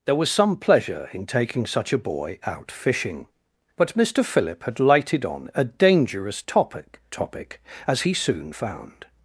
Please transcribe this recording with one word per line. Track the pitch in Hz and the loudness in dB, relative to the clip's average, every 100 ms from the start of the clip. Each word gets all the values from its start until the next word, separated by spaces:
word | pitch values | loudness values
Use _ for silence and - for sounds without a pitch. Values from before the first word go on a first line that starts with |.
There | - | 0
was | 147 160 | 0 2
some | - 208 185 | 2 2 2
pleasure | - 143 - 80 69 | 4 4 4 -8 -8
in | 92 101 | -10 -2
taking | 123 120 127 113 | 0 0 -2 -2
such | - - | -2 0
a | - | -2
boy | 98 73 73 - | -2 -4 -6 -6
out | - 80 - | -8 -8 -14
fishing. | - 131 120 107 76 - _ _ _ _ | -4 -2 0 -4 -8 -14 _ _ _ _
But | - 170 | -2 0
Mister | 226 226 - | 2 2 2
Philip | 247 - 82 85 | 2 2 0 -4
had | - 113 | -8 2
lighted | 135 147 143 151 | 6 6 4 -2
on | 92 71 - | -2 -6 -6
a | - | -4
dangerous | 127 _ 190 185 123 98 98 - | -4 _ 6 6 2 -2 -8 -8
topic | - 214 - - - - _ | -2 0 0 -6 -16 -20 _
topic, | - - - - - - - | -8 -8 -8 -16 -20 -20 -8
as | - 135 | -2 0
he | 180 | 0
soon | 180 - 87 76 | -2 -2 -2 -6
found. | 76 110 67 57 _ - _ | -8 -8 -8 -16 _ -20 _